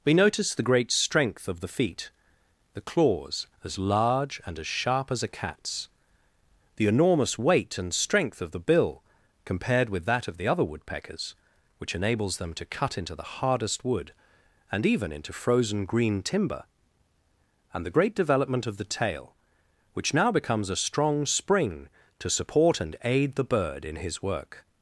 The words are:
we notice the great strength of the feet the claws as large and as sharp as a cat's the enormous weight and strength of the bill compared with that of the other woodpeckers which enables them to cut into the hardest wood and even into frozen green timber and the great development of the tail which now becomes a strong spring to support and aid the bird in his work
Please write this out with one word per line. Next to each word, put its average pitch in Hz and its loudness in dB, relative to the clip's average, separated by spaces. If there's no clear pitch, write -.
we 151 6
notice 202 4
the 117 0
great 123 4
strength - 0
of 87 -4
the 92 -6
feet - -2
the 104 -10
claws 90 0
as 95 -8
large 113 2
and 82 -8
as 80 -8
sharp 131 -2
as 120 -2
a 113 -2
cat's - -8
the 107 4
enormous 143 4
weight 139 0
and 90 -4
strength - 0
of 85 -8
the 85 -6
bill 123 2
compared 123 0
with 90 -4
that 120 0
of 87 -8
the 92 -2
other 165 2
woodpeckers 76 -10
which - -6
enables 104 0
them 85 -6
to - -12
cut - -4
into 82 -8
the - -8
hardest 123 0
wood 101 -2
and 104 0
even 139 2
into 76 -10
frozen 113 2
green 107 2
timber 160 -2
and 87 -4
the 90 0
great 208 4
development 131 2
of 104 -8
the 107 -6
tail 80 -2
which - -2
now 190 4
becomes 110 0
a 90 0
strong 147 0
spring 104 0
to 92 -6
support - 4
and 80 -6
aid 135 2
the 131 -2
bird 80 0
in 78 -8
his 82 -6
work 95 -6